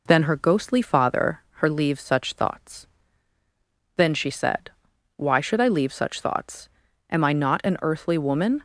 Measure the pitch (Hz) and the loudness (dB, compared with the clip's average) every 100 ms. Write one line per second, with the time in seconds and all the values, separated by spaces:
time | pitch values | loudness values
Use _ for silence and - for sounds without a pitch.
0 | - 165 156 147 165 208 - 254 233 143 | 6 4 4 0 2 2 2 -2 2 2
1 | 127 - - 165 _ - 156 151 147 139 | 2 0 -2 -4 _ -2 -2 0 -2 -2
2 | - 131 - - - - - - - _ | -2 -2 -2 -4 -4 -4 -18 -20 -20 _
3 | _ _ _ _ _ _ _ _ _ - | _ _ _ _ _ _ _ _ _ 2
4 | 165 151 139 - - - - _ _ _ | 2 2 -4 -2 -2 -2 -8 _ _ _
5 | _ - 143 131 - 220 247 170 135 - | _ -6 0 0 0 0 2 2 -2 -2
6 | 135 - - - - - - _ _ _ | -6 -4 -4 -4 -6 -18 -20 _ _ _
7 | _ 165 147 147 139 160 202 180 156 156 | _ 0 2 2 0 0 -2 -2 -2 -4
8 | - 165 139 143 208 285 | -2 -2 0 0 0 0